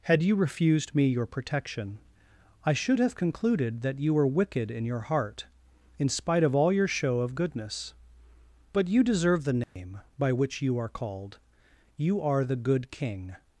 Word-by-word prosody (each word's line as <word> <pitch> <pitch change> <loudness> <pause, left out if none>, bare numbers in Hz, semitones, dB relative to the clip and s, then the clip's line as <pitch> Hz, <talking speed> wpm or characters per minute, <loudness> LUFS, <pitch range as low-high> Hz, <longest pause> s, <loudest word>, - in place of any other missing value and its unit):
Had 165 -2 +5
you 205 +4 +4
refused 160 -5 +2
me 140 -2 +5
your 120 -3 0
protection, 120 -6 -6 0.6
I 155 - +3
should 255 - +2
have 250 0 +2
concluded 165 - -1
that 135 +1 -3
you 155 +2 +1
were 150 -1 +5
wicked 135 - 0
in 115 - -6
your 120 0 -3
heart, 135 -4 -3 0.5
in 140 -2 +2
spite 170 +6 +1
of 145 -3 +4
all 155 +6 +5
your 195 0 +3
show 130 -8 0
of 125 +1 -3
goodness. 110 - -5 0.8
But 195 -2 +2
you 235 +7 +5
deserve 175 - +3
the 140 -1 0
name 95 -5 -6 0.2
by 135 -2 +1
which 135 +2 -1
you 130 -4 0
are 115 -1 -5
called; 100 -4 -9 0.6
you 180 +7 +1
are 140 -6 +1
the 135 +1 -2
Good 130 +1 0
King. 95 -11 -8
135 Hz, 175 wpm, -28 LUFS, 120-170 Hz, 0.8 s, Had